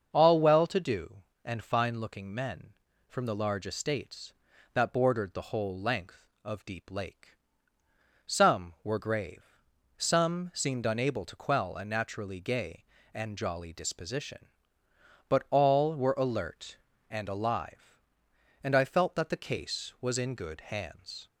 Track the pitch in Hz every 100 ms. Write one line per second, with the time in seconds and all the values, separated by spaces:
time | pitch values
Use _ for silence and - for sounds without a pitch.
0 | _ 147 165 165 156 156 165 196 160 101
1 | - 101 _ _ - 117 - 120 120 117
2 | 110 107 98 104 131 - 101 _ _ _
3 | _ - 123 104 107 101 95 - - 139
4 | - - - _ _ _ _ - 120 127
5 | 127 117 98 - - 113 101 92 107 120
6 | 87 - _ _ 104 104 - 87 - 95
7 | 92 _ - _ _ _ _ _ _ _
8 | _ _ - - 196 113 87 - 104 107
9 | 107 110 92 - _ _ _ _ _ _
10 | - 170 165 175 180 - 147 127 113 110
11 | 135 127 87 - - 139 92 87 101 110
12 | 113 - 98 92 92 123 87 82 _ _
13 | _ 107 110 101 101 87 87 82 80 -
14 | 85 131 - - - _ _ _ _ _
15 | - - _ 135 - 135 139 139 151 156
16 | 127 131 131 110 82 - - - _ _
17 | _ 110 101 98 113 110 73 - _ _
18 | _ _ _ _ _ _ 139 135 131 180
19 | 180 - 160 160 - 117 - - - _
20 | 123 123 127 123 85 78 - 107 82 -
21 | - - - _